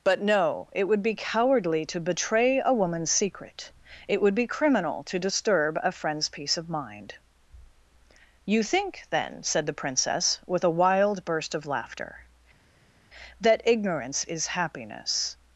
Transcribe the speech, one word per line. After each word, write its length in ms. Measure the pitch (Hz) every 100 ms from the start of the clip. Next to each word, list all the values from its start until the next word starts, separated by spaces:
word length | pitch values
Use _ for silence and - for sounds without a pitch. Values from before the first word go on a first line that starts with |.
But 160 | 196 185
no, 480 | 202 208 160 90 -
it 140 | -
would 180 | 196 214
be 100 | 214
cowardly 720 | 208 - 220 247 262 170 160
to 140 | 156 180
betray 600 | 170 165 - 220 247 269
a 140 | -
woman's 380 | 247 180 170 160
secret; 600 | - 196 - - - - - - - -
it 120 | -
would 140 | 202
be 140 | 196 233
criminal 560 | - 302 240 160 -
to 160 | - 185
disturb 580 | 190 - - 185 151 160
a 80 | 180
friend's 380 | - 160 151 151
peace 280 | - 143 -
of 100 | 165
mind." 460 | 160 120 104 98 - _ _ _ - - _ _ _ _ - _ _
"You 200 | - 220
think, 420 | 208 370 403 - -
then," 340 | 156 78 65
said 240 | - 165 151
the 120 | 147
princess, 600 | 143 131 143 160 - - -
with 180 | 180
a 140 | 180 165
wild 480 | 180 190 202 196 -
burst 300 | 160 - 160
of 100 | 147
laughter, 600 | 131 - - - - - _ _ _ _ _ _ _ _ - - -
"that 300 | 226 220 -
ignorance 560 | 233 202 160 120 143
is 220 | - 165 -
happiness?" 920 | 180 165 143 110 - - - - - _